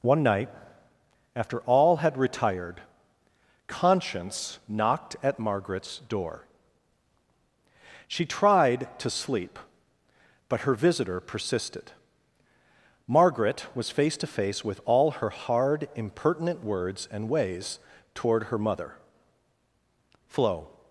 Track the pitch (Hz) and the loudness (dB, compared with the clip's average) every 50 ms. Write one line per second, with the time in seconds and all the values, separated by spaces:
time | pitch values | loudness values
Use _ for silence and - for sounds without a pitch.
0 | - 120 139 160 147 120 101 98 127 - - - - - - _ _ _ _ _ | 4 4 4 4 4 4 2 2 0 -6 -10 -20 -20 -20 -20 _ _ _ _ _
1 | _ _ _ _ _ _ _ 120 113 - 117 117 - 123 123 135 147 170 175 156 | _ _ _ _ _ _ _ -6 -6 -4 -6 -6 0 4 6 6 6 6 4 4
2 | 160 156 135 131 131 123 - - 127 107 95 90 90 85 87 - - _ _ _ | 2 0 2 2 0 0 0 0 0 0 0 -2 -8 -10 -12 -16 -20 _ _ _
3 | _ _ _ _ _ _ _ _ _ _ _ _ _ - - - - 180 190 180 | _ _ _ _ _ _ _ _ _ _ _ _ _ -14 -4 2 4 6 6 4
4 | - - - 92 87 98 - - - - - - _ - 107 107 107 113 139 147 | 2 -4 -8 -8 -8 -8 -8 -8 -8 -10 -12 -16 _ -6 -2 2 2 2 2 0
5 | - - - - - 139 139 - 113 107 101 98 92 - 95 95 - - - - | -4 -14 -12 -2 -2 -2 -2 0 -4 -2 -2 -4 -4 -6 -6 -6 -6 -10 -16 -16
6 | 135 - 113 101 90 80 80 - - _ _ _ _ _ _ _ _ _ _ _ | -10 -6 -4 -4 -4 -6 -8 -12 -18 _ _ _ _ _ _ _ _ _ _ _
7 | _ _ _ _ _ _ _ _ _ _ _ _ _ _ _ _ - - - - | _ _ _ _ _ _ _ _ _ _ _ _ _ _ _ _ -20 -20 -20 -20
8 | - _ - - 170 - - - 202 202 202 185 151 127 123 123 135 - - - | -14 _ -4 -4 -4 -4 0 4 6 6 8 8 6 4 2 0 -4 -10 -10 -6
9 | - 120 - - - - 135 101 90 - - - - _ _ _ _ _ _ _ | -6 -4 -4 -4 -4 -2 -2 -2 -2 -6 -12 -20 -20 _ _ _ _ _ _ _
10 | _ _ _ _ _ _ _ _ _ _ 127 113 - 135 127 104 151 175 165 - | _ _ _ _ _ _ _ _ _ _ -4 -2 2 0 0 4 4 2 4 2
11 | 120 92 90 90 - - - 110 - - 131 110 - - - - - - - _ | -2 -2 -4 -6 -8 -8 -8 -8 -4 -2 -2 -2 -4 -6 -12 -14 -16 -16 -20 _
12 | _ _ _ _ _ _ _ _ _ _ _ _ _ _ _ _ _ _ _ _ | _ _ _ _ _ _ _ _ _ _ _ _ _ _ _ _ _ _ _ _
13 | _ - 123 156 175 180 135 117 107 107 120 - - - - 127 113 - - - | _ 2 6 6 6 6 4 2 0 0 0 -2 -12 -10 -8 -8 -8 -4 0 0
14 | 147 156 - - - - - - 101 98 98 - - 107 95 - - - 117 127 | 0 0 0 -4 -6 -6 -2 -2 -2 -2 -2 -4 -6 -6 -6 -4 0 2 4 4
15 | 147 156 - - - 104 - - - - 120 117 131 139 151 151 147 - - 120 | 4 2 0 -2 -6 -6 -6 -8 -4 -2 0 2 2 0 0 -2 -4 -8 -8 -8
16 | 110 101 - - - 147 175 165 165 175 175 - 113 104 104 92 90 92 98 98 | -8 -8 -10 0 0 0 0 2 -2 -4 -4 -4 -4 -4 -2 -2 -2 -4 -6 -8
17 | - - 113 104 110 110 143 156 120 92 90 87 101 - - - _ - - - | -12 -10 -8 -8 -4 -2 -2 -2 -2 -2 -4 -8 -10 -12 -12 -14 _ -20 -20 -20
18 | _ _ _ - - 120 113 113 107 - 120 107 107 107 95 - 85 - - - | _ _ _ -4 0 0 0 0 0 -2 -4 -2 -2 -2 -2 -2 -6 -12 -14 -20
19 | - _ _ _ _ _ _ _ _ _ _ _ _ _ _ _ _ _ _ _ | -20 _ _ _ _ _ _ _ _ _ _ _ _ _ _ _ _ _ _ _
20 | _ _ _ _ _ _ - - 127 107 92 80 73 - - _ _ _ | _ _ _ _ _ _ -2 0 0 0 0 -4 -10 -18 -20 _ _ _